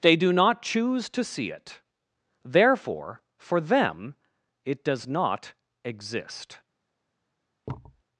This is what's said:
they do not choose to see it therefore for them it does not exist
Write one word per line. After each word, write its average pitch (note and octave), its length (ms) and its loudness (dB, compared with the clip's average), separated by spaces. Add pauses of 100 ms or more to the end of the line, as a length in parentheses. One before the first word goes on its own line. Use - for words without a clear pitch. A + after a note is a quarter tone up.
they E3 140 8
do F3+ 180 2
not G3 300 2
choose A#3+ 460 -2
to B3 140 -4
see G#2 280 -6
it - 300 -16 (640)
therefore B2+ 760 2 (160)
for F3 240 0
them D3 540 0 (500)
it C3+ 180 -6
does B2+ 240 -2
not C3 460 -2 (320)
exist G#2+ 760 -10 (1600)